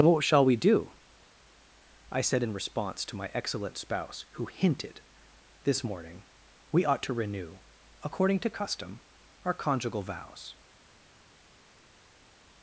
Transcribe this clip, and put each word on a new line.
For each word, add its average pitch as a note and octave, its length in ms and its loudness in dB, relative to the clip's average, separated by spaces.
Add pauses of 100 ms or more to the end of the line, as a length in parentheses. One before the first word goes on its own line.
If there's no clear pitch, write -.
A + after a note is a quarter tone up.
what D#3 140 4
shall C#3+ 220 6
we C3 100 8
do?" C#3 380 2 (1160)
I C3 100 -2
said B2 220 2
in A2 100 -2
response G2 520 -4
to - 100 -12
my G2 180 -6
excellent G#2 440 -4
spouse, - 560 -6
Who A#2 140 -8
hinted, - 540 0 (600)
this C3+ 200 2
morning, F2+ 420 -8 (460)
we F3 140 4
ought C#3 180 0
to C3+ 100 -4
renew G2+ 460 -4 (420)
According F#3+ 400 2
to A3+ 80 -2
custom, G#2 520 -8 (420)
our F3+ 100 -2
conjugal A#2 500 0
vows. - 520 -10 (2000)